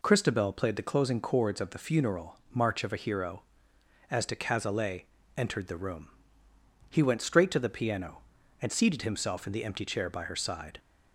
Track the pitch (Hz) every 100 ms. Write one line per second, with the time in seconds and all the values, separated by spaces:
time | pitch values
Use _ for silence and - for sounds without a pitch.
0 | - 202 160 113 101 - 117 104 - 143
1 | 131 120 - 131 107 98 92 - - 160
2 | 123 90 82 - - 123 117 - 107 107
3 | - 101 90 92 _ _ _ _ _ _
4 | _ 120 - 117 - 117 104 104 107 92
5 | - _ _ - 117 - 92 85 95 82
6 | 76 - _ _ - _ _ _ - -
7 | 135 117 - 170 185 147 120 - 113 101
8 | 85 - - _ _ _ 117 - 226 139
9 | - 101 107 90 - 101 110 95 101 -
10 | 90 90 85 87 - 101 78 - _ _
11 | _